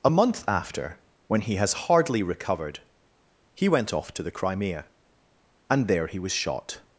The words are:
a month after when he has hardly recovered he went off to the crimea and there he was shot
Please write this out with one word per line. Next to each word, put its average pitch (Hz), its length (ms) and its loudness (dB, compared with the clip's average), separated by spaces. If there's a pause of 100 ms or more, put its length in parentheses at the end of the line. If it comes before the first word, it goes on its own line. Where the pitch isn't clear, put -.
a 131 60 6
month 208 400 4
after 80 520 -4 (260)
when 110 160 2
he 107 140 -2
has 98 280 -2
hardly 165 380 4
recovered 85 580 -4 (720)
he - 160 0
went 135 240 2
off - 220 -4
to - 80 -6
the 78 80 -4
crimea 95 560 -4 (840)
and 131 200 4
there 85 180 2
he 92 120 -8
was 92 140 -4
shot - 480 -6 (180)